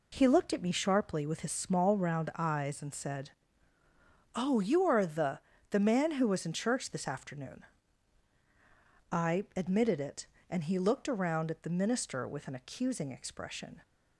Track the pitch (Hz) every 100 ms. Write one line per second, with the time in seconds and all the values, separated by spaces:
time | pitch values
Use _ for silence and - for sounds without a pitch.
0 | _ - 262 311 - 294 175 - - 196
1 | - 156 147 160 165 - - 185 185 208
2 | 175 165 151 - 165 151 139 147 147 -
3 | 147 139 135 _ _ _ _ _ _ _
4 | _ _ _ 226 262 247 190 339 370 233
5 | 185 156 143 - _ _ _ 202 208 240
6 | 320 285 240 185 170 156 226 247 - -
7 | - 131 - 147 135 - - _ _ _
8 | _ _ _ _ _ _ _ _ _ _
9 | _ 170 165 175 - - 185 196 226 156
10 | 139 - - _ _ 180 151 185 185 262
11 | - 220 175 160 160 160 160 175 202 247
12 | - 127 120 147 - 131 - - 254 247
13 | 143 123 - - 87 - - - _ _
14 | _